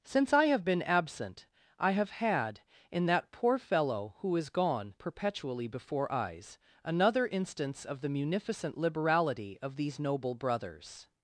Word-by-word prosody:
Since 270 Hz, +1 st, +2 dB
I 295 Hz, +2 st, +9 dB
have 275 Hz, -, +3 dB
been 180 Hz, -2 st, +2 dB
absent, 160 Hz, -, 0 dB, 0.3 s
I 185 Hz, +1 st, +4 dB
have 205 Hz, 0 st, +1 dB
had, 145 Hz, -, 0 dB, 0.3 s
in 175 Hz, 0 st, 0 dB
that 175 Hz, +1 st, +2 dB
poor 245 Hz, +2 st, +3 dB
fellow 130 Hz, -, 0 dB
who 185 Hz, -3 st, -1 dB
is 160 Hz, -4 st, -2 dB
gone, 135 Hz, -, 0 dB
perpetually 155 Hz, -, -4 dB
before 140 Hz, +4 st, -4 dB
eyes, 85 Hz, -7 st, -5 dB, 0.3 s
another 210 Hz, +10 st, +4 dB
instance 180 Hz, -, -4 dB
of 145 Hz, -2 st, -8 dB
the 150 Hz, -, -3 dB
munificent 165 Hz, -, -2 dB
liberality 155 Hz, -, +1 dB
of 135 Hz, 0 st, -7 dB
these 145 Hz, -2 st, -4 dB
noble 140 Hz, -3 st, -1 dB
brothers. 120 Hz, -1 st, -5 dB
160 Hz, 150 wpm, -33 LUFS, 130-190 Hz, 0.3 s, I